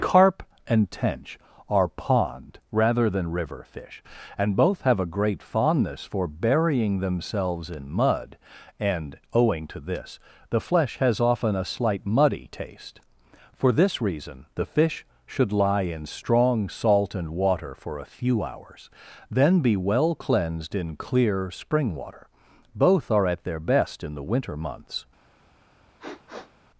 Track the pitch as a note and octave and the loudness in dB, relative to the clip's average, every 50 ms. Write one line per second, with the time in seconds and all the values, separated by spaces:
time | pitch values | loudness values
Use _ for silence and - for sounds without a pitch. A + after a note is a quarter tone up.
0 | - - - F3+ F#3+ F#3+ - - - _ _ _ _ - A#2+ A2+ G#2 - - - | -2 6 6 6 6 6 4 -2 -18 _ _ _ _ 2 2 2 2 2 -2 -4
1 | - G#2+ C#2+ - - - - - _ _ _ - - - G#2 G2 F#2 E2+ _ - | -2 -2 -2 -4 -10 -18 -18 -20 _ _ _ -20 -8 0 2 2 2 2 _ -10
2 | - - C3 A#2+ G2 - - B1+ - - - - _ _ - A2 A2 A#2 A#2+ A#2+ | 0 2 2 2 2 0 -4 -12 -16 -20 -20 -20 _ _ 0 2 2 4 2 2
3 | A#2 G#2+ F#2 G2 F2 E2 E2 F2 E2 D2+ C#2+ B1+ - _ - C2+ A#1+ - - - | 0 2 0 0 -2 -2 -2 -4 -4 -6 -8 -14 -14 _ -16 -16 -16 -14 -20 -20
4 | _ - - - - - - - G2+ G#2 G2 G#2 C3 F3+ G3+ - - C3 A#2 F#2+ | _ -20 -20 -20 -18 -14 -4 -2 -2 0 2 4 4 2 2 0 2 2 2 2
5 | F#2 E2+ E2 G2 G#2 G#2+ G2+ - - - - A2+ A#2+ D3 E3+ D3+ G#2 D#2 C#2 - | 0 -2 0 0 0 0 0 -4 -8 -4 -2 0 2 2 2 2 0 0 -2 -10
6 | - - - G2 F#2 D#2+ D2+ D#2+ G2+ A2+ C3 D#3+ E3 E3 D3 B2+ A2+ G#2 G2 F#2+ | -12 -6 -4 -2 -2 -2 -2 -2 0 2 2 2 2 0 0 0 0 0 0 0
7 | F#2 F#2 F2+ F2 E2 - - G#2 F#2+ F2+ F2 E2+ E2 D2+ E2+ D2 C#2 C#2 D#2 G#2 | 0 -2 -2 -2 -4 -4 -4 -2 -2 -2 -4 -6 -8 -10 -10 -10 -10 -6 -2 0
8 | B2+ C#3 G2 C2 A#1+ A#1 - _ _ - - - - - _ _ G#2+ G2+ F#2 E2+ | 0 0 0 -2 -6 -12 -18 _ _ -20 -20 -20 -20 -20 _ _ -2 -2 0 -2
9 | D#2+ C#2+ D2 - _ _ - A#2 B2 A2+ F2+ D#2 D#2+ D#2 - E2+ C#2+ F2 F2+ C#2+ | -4 -8 -10 -14 _ _ 2 2 4 4 2 -2 -6 -10 -12 -10 -6 -6 -6 -6
10 | B1 - - - - - - - - _ - A2+ - - F3 F3 D3 - - - | -8 -14 -20 -20 -20 -20 -20 -20 -10 _ -4 -4 -2 0 0 0 0 0 -2 0
11 | C3+ B2+ A2 - A#2+ A#2+ A#2+ - - A2 G2+ F#2+ F#2 - - - B2 A2 G2+ F#2+ | 0 0 2 2 2 2 2 2 0 0 0 0 -4 -6 -4 -2 0 0 0 -2
12 | - G2+ G#2 B2+ D3+ C#3+ G#2+ C#2 B1 - - - D2+ - - - - - _ - | -2 -2 2 2 2 2 2 -4 -10 -16 -10 -10 -10 -10 -12 -18 -20 -20 _ -20
13 | _ _ _ _ _ _ - - - - _ _ - B2+ A2+ B2 F#3 G3+ - - | _ _ _ _ _ _ -20 -20 -20 -20 _ _ 0 2 4 4 2 2 2 -2
14 | A#2 G2+ E2+ D2+ - D2+ C#2 C2 - _ _ - F2 - _ D3+ D#3+ D#3+ - - | -2 -2 -2 -4 -8 -12 -16 -16 -18 _ _ -6 -6 0 _ 2 2 2 0 -6
15 | - _ _ _ _ - - - B2+ G2 G#2 G2+ G2 G2 G2+ G2+ F#2+ F2 E2 D#2+ | -16 _ _ _ _ -10 -2 -2 0 0 2 2 2 2 2 0 0 -2 -4 -6
16 | D#2 D2+ - - - - A#2 A#2+ B2 B2+ B2 A2+ G#2 F#2 - - - A2+ G#2 G2+ | -10 -12 -12 -12 -2 2 2 4 4 2 2 0 -2 -4 -6 -2 2 4 4 4
17 | G2+ F#2+ - F#2+ E2+ D#2 D#2+ F2 F#2+ F#2+ F#2 E2+ - C#2 C2+ - - F2 D2+ C#2+ | 2 0 -4 -6 -6 -4 -2 0 2 2 2 0 -4 -10 -12 -10 -10 -8 -8 -8
18 | C#2+ - - - A#2+ B2 B2 G#2+ E2 C2 A#1 G#1+ - - - - - - _ - | -10 -12 -10 -4 0 0 0 0 0 -4 -8 -12 -18 -20 -20 -20 -20 -20 _ -20
19 | - - - - - _ G2+ B2+ C3+ E3 F#3+ F3+ C3 B2 G#2+ F#2+ F2+ F#2+ G#2 B2 | -20 -20 -20 -20 -14 _ 2 2 4 6 4 4 4 4 2 4 2 2 2 2
20 | D3+ E3+ E3 _ - - B2+ G#2+ E2+ E2 E2 E2 D#2 - - G2 F2 D#2+ D#2 - | 2 0 -2 _ -2 0 0 0 0 -2 -4 -6 -6 -6 -4 -4 -4 -4 -6 -10
21 | - - B2+ B2+ B2 A2 G2 F#2+ F#2+ F#2 - - - _ D#3 D#3 D3 A2 E2 C#2+ | -6 0 2 2 2 2 2 -2 -4 -6 -8 -14 -6 _ -2 0 0 0 -2 -4
22 | - G#2+ - - - _ _ _ _ _ _ _ _ _ _ G2+ C3 E3+ G3 E3+ | -8 -10 -14 -18 -20 _ _ _ _ _ _ _ _ _ _ 2 4 4 4 2
23 | - - A2+ G#2 G2 F2+ F2 - _ F#2 E2 D#2 D#2+ F#2 C3 C#3+ F#2+ - - - | 2 2 2 2 4 2 0 -2 _ -6 -6 -4 -2 2 2 2 2 0 -4 -10
24 | - D#2 D2+ D2 C#2 D#2 A2 C3+ - - D2+ D2+ D#2+ D2 A1+ - - _ - - | -10 -8 -8 -8 -4 -2 -2 -2 -2 -4 -6 -6 -6 -6 -8 -10 -14 _ -12 -12
25 | - _ _ _ _ _ _ _ _ _ _ _ _ _ _ _ _ _ _ _ | -12 _ _ _ _ _ _ _ _ _ _ _ _ _ _ _ _ _ _ _
26 | - - - - _ - - - - _ _ _ _ _ _ | -18 -18 -18 -18 _ -18 -18 -18 -18 _ _ _ _ _ _